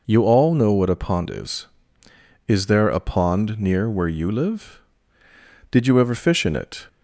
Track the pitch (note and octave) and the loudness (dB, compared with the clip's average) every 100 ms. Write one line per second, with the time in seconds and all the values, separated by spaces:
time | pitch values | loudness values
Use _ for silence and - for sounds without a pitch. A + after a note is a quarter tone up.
0 | - A2 G#2+ A#2+ D#3+ D#3+ G#2+ G2+ F#2 F2 | 2 2 4 4 4 2 2 2 0 -2
1 | - F2+ E2 G1+ - - - _ _ _ | -2 -4 -4 -10 -12 -14 -16 _ _ _
2 | _ _ _ _ - G2+ F#2+ G#2+ G#2+ D#2 | _ _ _ _ -2 -2 2 2 2 -2
3 | - F#2+ F2 F#2 G#2+ G#2+ G2 F#2 A2+ G2+ | -2 -2 0 0 -4 -4 -2 0 -2 -2
4 | F2 D#2+ E2+ A2 F3 A3 - - _ _ | -4 -2 -4 -2 -4 -6 -12 -20 _ _
5 | _ _ _ - - - _ B2+ B2 B2+ | _ _ _ -20 -20 -20 _ 0 4 2
6 | A#2+ A#2 E3 E3+ F2+ C#2 - - - _ | 2 0 0 0 -2 -4 -8 -16 -20 _